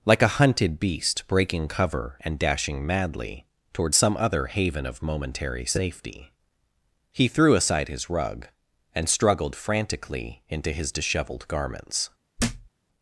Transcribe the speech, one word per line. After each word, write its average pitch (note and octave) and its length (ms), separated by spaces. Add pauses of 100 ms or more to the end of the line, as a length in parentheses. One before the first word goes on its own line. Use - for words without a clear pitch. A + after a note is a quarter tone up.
Like A2 160
a A2+ 60 (120)
hunted A#2 420
beast - 480
breaking F2+ 400
cover D2 540
and D#2+ 160
dashing C#2+ 480
madly D#2 600 (280)
toward E2 220
some G#2+ 240
other C#2 300
haven D2+ 380
of B1+ 160
momentary C2+ 640
safety - 640 (840)
he B2+ 140
threw D3+ 260
aside D#2 320
his C#2+ 220
rug, B1 400 (440)
and E2 140
struggled E2 480
frantically C#2 920
into D#2 240
his D2+ 180
disheveled C#2+ 560
garments. - 600 (920)